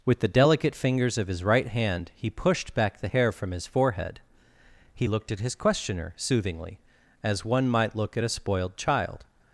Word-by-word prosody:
With 125 -1 +3
the - - +2
delicate 150 +3 +5
fingers 130 -2 +1
of 110 -4 -1
his 90 -2 -5
right 120 +6 +4
hand 105 -8 -2
he 110 - -5
pushed 180 +9 0
back 110 -6 0
the - - -5
hair 120 +3 +3
from 100 -2 -8
his 90 -1 -7
forehead. 130 -4 0 0.7
He 120 - -1
looked 110 0 -2
at 105 -2 -4
his 125 +1 -3
questioner 105 - -1
soothingly, 95 - -2 0.4
as 100 -4 -1
one 130 +3 +2
might 115 -2 +2
look 105 +2 -4
at 115 - 0
a 115 - 0
spoiled 95 -4 -3
child. - - -1
110 Hz, 190 wpm, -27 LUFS, 100-125 Hz, 0.7 s, delicate